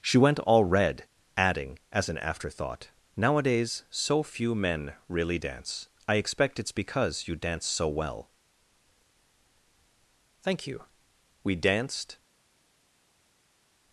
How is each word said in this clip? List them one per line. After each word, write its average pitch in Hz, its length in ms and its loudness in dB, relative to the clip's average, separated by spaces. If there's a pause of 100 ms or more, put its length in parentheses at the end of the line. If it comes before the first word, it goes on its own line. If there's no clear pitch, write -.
She - 160 2
went 139 220 6
all 113 260 6
red, 87 400 2 (320)
adding, 82 420 0 (140)
as 101 160 0
an 80 100 -4
afterthought, - 720 -8 (260)
'Nowadays 123 720 0
so - 320 0
few 117 340 -4
men 82 380 -2 (140)
really 85 300 0
dance. 69 520 -8 (200)
I 107 80 2
expect 131 440 -2
it's - 120 -8
because 104 560 -2
you 85 80 -4
dance 85 300 -6
so - 220 -2
well.' 73 420 -4 (2250)
'Thank 190 240 -4
you. - 160 -10 (600)
We 95 100 2
danced 98 600 0 (1800)